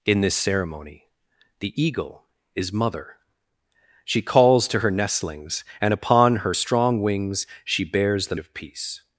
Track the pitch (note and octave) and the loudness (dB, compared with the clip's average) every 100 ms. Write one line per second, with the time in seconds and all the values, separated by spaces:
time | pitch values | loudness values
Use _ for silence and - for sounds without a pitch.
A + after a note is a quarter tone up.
0 | - G2+ G2 - - G2 E2+ D#2 D2+ D2+ | 2 2 2 0 0 -2 -2 -8 -14 -20
1 | _ _ _ _ _ _ G2+ - D#3+ B2+ | _ _ _ _ _ _ -8 -2 -2 -2
2 | C#2+ - _ _ _ - F#2 G#2 A#2 D#2 | -8 -14 _ _ _ -8 -4 -2 -2 -4
3 | - - _ _ _ _ _ _ _ _ | -14 -20 _ _ _ _ _ _ _ _
4 | - A#2 - C3+ B2+ B2+ - G#2+ G#2+ F#2+ | -4 -4 4 6 8 6 2 -2 0 0
5 | G#2 - E2+ D2+ D#2 - - - G#2 G#2 | -2 -4 -6 -10 -10 -12 -12 -4 -2 -2
6 | - A#2+ A#2+ A2+ F#2+ F2 - A#2+ A#2+ A#2 | 4 6 6 4 -2 -4 0 2 2 2
7 | G#2 G2+ G2 G2 - - - - E2+ G2 | 0 -2 -4 -6 -8 -16 -6 -4 -2 0
8 | G2+ G2+ - D#2+ D2+ - D2 - - - | 2 0 -2 -8 -8 -16 -16 -14 -14 -14
9 | _ | _